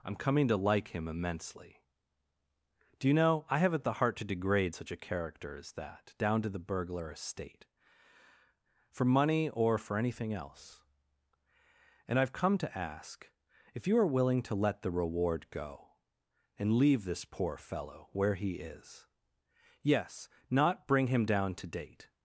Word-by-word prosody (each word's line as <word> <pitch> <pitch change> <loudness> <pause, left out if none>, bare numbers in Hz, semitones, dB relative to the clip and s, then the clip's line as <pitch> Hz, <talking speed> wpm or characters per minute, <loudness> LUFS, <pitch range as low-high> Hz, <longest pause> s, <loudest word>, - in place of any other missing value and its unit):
I'm 100 - -6
coming 140 +4 +3
to 110 -3 +4
like 100 +1 +2
him 80 -2 -6
immensely. 85 0 -7 1.1
Do - - -1
you 140 - +7
know, 160 0 +5
I 135 - +2
haven't 165 -5 +3
the - - 0
heart 120 -2 +1
to 110 - -6
degrade 95 -2 +1
such - - -10
a - - -6
character 80 -4 -7
as 70 - -13
that - - -13
down 110 +1 +2
to 110 - -3
the 100 -1 -7
burglar 90 -3 -5
estate - - -10 1.2
for 130 - -1
money 150 +5 +4
or 115 -3 +2
for 105 -1 -4
anything 115 -1 -2
else; 100 - -12 1.2
and 120 - +1
I've 130 -1 +3
come 185 +2 +3
to 155 - -5
ask 80 -4 -9 0.4
if - - -9
you 215 +4 +5
are 220 -4 +6
willing 130 -3 +3
to 110 - -4
let 100 0 0
the 95 - -1
reward 85 -2 -1
go, - - -11 0.6
and 105 +2 +2
leave 135 -5 +5
this 90 -2 -5
poor - - -4
fellow, - - -10
"Where 100 +1 +2
he 95 -1 -4
is?" - - -14 0.7
"Yes, - - 0 0.2
not 150 +6 +3
bring 135 -2 +4
him 125 -3 +3
down 100 -3 +1
to 90 - -10
date." 85 - -11
105 Hz, 160 wpm, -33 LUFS, 90-135 Hz, 1.2 s, you